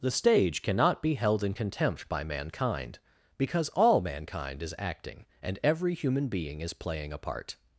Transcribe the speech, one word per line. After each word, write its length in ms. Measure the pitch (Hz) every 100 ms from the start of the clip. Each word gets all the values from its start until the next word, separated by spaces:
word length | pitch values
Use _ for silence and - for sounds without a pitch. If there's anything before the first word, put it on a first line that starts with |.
The 100 | 127
stage 520 | - 233 220 92 80
cannot 380 | - 98 156 -
be 100 | 160
held 300 | 131 107 107
in 100 | 101
contempt 560 | 98 107 - 156 80 -
by 160 | 76
mankind; 760 | 78 71 76 - 127 80 62 - _ _ _ -
because 300 | 135 170 156
all 300 | - 233 156
mankind 600 | 87 73 80 85 69 69
is 120 | 80 -
acting, 480 | 98 - - - - _
and 180 | - 98
every 320 | 143 160 180
human 360 | 175 135 131 139
being 320 | 101 76 76
is 100 | 82
playing 400 | - 92 78 73
a 60 | 73
part. 400 | - 57 - - _